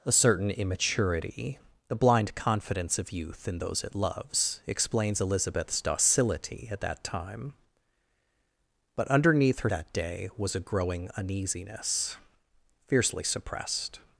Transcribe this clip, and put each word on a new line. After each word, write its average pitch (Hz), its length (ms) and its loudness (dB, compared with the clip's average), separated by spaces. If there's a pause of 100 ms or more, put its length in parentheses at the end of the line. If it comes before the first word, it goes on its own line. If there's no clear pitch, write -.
A 131 80 0
certain 101 380 6
immaturity, 98 1080 -2 (280)
the - 80 -4
blind 117 380 4
confidence 98 640 -2
of - 140 -6
youth 82 360 -8
in 87 120 -4
those 87 240 -4
it - 100 -10
loves, - 720 -2
explains 104 560 0
Elizabeth's 92 580 -2
docility - 920 2
at 101 100 -6
that 85 220 -6
time. 104 500 -8 (1400)
But - 140 -2
underneath 139 500 6
her 117 100 0
that 87 260 -2
day 87 420 -4
was 101 200 -2
a 98 40 0
growing 90 560 -2
uneasiness, 95 1000 -4 (720)
fiercely 107 360 2
suppressed. - 760 -6 (200)